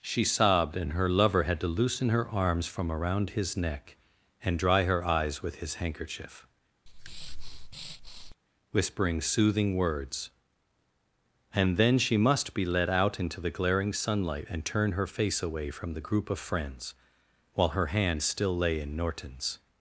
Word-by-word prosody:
she -, -, 0 dB
sobbed, 90 Hz, -7 st, +4 dB
and 85 Hz, -5 st, -4 dB
her 90 Hz, +2 st, +1 dB
lover 95 Hz, 0 st, +4 dB
had 90 Hz, -3 st, -1 dB
to 90 Hz, -, -2 dB
loosen 120 Hz, +7 st, 0 dB
her 115 Hz, +1 st, +1 dB
arms 90 Hz, -5 st, 0 dB
from 85 Hz, 0 st, -4 dB
around 90 Hz, +5 st, -2 dB
his 100 Hz, -2 st, -2 dB
neck 80 Hz, -6 st, -5 dB, 0.5 s
and 90 Hz, -2 st, 0 dB
dry 95 Hz, +3 st, +4 dB
her 90 Hz, -1 st, +1 dB
eyes 80 Hz, -3 st, 0 dB
with -, -, -5 dB
his -, -, -6 dB
handkerchief, 80 Hz, -3 st, -8 dB, 2.2 s
whispering 80 Hz, -2 st, 0 dB
soothing 105 Hz, -2 st, +3 dB
words, 75 Hz, -7 st, -2 dB, 1.2 s
and 95 Hz, -2 st, +2 dB
then 120 Hz, +4 st, +6 dB
she 120 Hz, -2 st, +3 dB
must 130 Hz, +7 st, +3 dB
be 100 Hz, -, 0 dB
led 90 Hz, 0 st, +1 dB
out 95 Hz, +2 st, +2 dB
into 85 Hz, -3 st, -4 dB
the 85 Hz, 0 st, -2 dB
glaring 95 Hz, +5 st, 0 dB
sunlight 90 Hz, -10 st, -2 dB
and 80 Hz, -2 st, -6 dB
turn 105 Hz, 0 st, 0 dB
her 100 Hz, +1 st, -1 dB
face 100 Hz, +1 st, -1 dB
away 80 Hz, -4 st, -4 dB
from 80 Hz, +3 st, -8 dB
the 80 Hz, -, -7 dB
group 105 Hz, +2 st, -2 dB
of 100 Hz, -, -2 dB
friends, 70 Hz, -8 st, -6 dB, 0.6 s
while -, -, +3 dB
her -, -, -1 dB
hand 90 Hz, -7 st, 0 dB
still 95 Hz, +3 st, +1 dB
lay 85 Hz, -3 st, 0 dB
in 75 Hz, +1 st, -8 dB
Norton's. 80 Hz, -5 st, -4 dB
90 Hz, 160 wpm, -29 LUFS, 80-100 Hz, 2.2 s, then